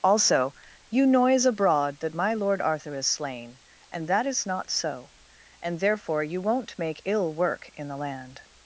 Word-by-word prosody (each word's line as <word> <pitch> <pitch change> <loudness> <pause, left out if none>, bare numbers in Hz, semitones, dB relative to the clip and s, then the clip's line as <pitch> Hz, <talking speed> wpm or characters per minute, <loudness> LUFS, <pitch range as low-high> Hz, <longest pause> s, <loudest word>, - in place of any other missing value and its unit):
Also, 185 -9 +5 0.3
you 260 +4 +4
noise 260 0 +5
abroad 155 - +2
that 160 0 -5
my 195 +6 +1
lord 200 -3 0
Arthur 155 -3 -2
is 135 -1 -4
slain, 125 -4 -2 0.3
and 165 -2 -7
that 200 +6 +2
is 265 -6 -1
not 185 0 -4
so, - - -2 0.5
and 170 -1 -5
therefore 195 -6 0
you 175 +5 -5
won't 220 +1 -2
make 160 -2 -5
ill 195 -5 0
work 175 +2 -2
in 150 -1 -10
the 140 -1 -8
land." 135 -3 -9
175 Hz, 175 wpm, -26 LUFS, 145-210 Hz, 0.5 s, Also